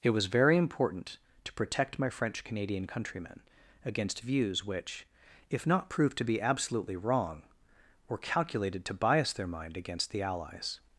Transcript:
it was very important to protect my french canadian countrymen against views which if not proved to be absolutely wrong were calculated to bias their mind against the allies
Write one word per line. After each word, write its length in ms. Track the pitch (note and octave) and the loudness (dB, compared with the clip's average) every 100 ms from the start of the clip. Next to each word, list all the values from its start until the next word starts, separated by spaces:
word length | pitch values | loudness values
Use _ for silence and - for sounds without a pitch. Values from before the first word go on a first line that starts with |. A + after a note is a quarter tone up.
it 80 | B2 | 4
was 140 | A2 | 4
very 320 | F#2+ A#2+ C#3 E3+ | 4 6 8 6
important 600 | E3+ - B2 F2+ - - _ - | 4 2 0 0 -10 -16 _ -16
to 100 | - | -12
protect 460 | - G#2+ - C3+ - | -4 0 0 0 0
my 100 | C3 | -2
french 340 | - A2+ - | 0 -4 -4
canadian 440 | - G#2+ G2+ G2 F#2+ | -6 -4 -2 -2 -2
countrymen 560 | A#2 G#2+ - E2 - _ _ - _ | -6 -6 -8 -10 -14 _ _ -20 _
against 380 | B2+ A2 G2+ - | -6 -2 -2 -4
views 420 | A#2 C3+ G#2+ F#2 | 0 2 2 0
which 420 | G2+ F#2 - - - _ - - _ | -4 -6 -6 -12 -14 _ -20 -20 _
if 160 | C#3+ D#3+ | -2 2
not 240 | F3+ - | 2 0
proved 280 | - D3 - | 2 2 2
to 60 | |
be 160 | A#2 A2+ | 0 2
absolutely 560 | A#2 C3+ - A#2+ F#2+ F#2 | 2 0 0 -2 -2 -2
wrong 480 | G#2+ C3 F2+ D#2 - _ _ _ _ _ - | 2 2 2 -6 -16 _ _ _ _ _ -8
were 100 | A#2 | -6
calculated 680 | - E3+ E3 A2+ G2 F#2 - | 0 0 0 0 0 -2 -6
to 80 | |
bias 380 | G#2 A2 D#3 C#3 | 0 4 4 2
their 140 | - F#2 | -4 -6
mind 300 | E2 D#2+ E2+ | -6 -8 -10
against 320 | F2+ F2 - | -8 -6 -4
the 120 | G#2 | -2
allies 580 | G2 F2+ D#2 - - - _ | -2 -2 -6 -10 -10 -10 _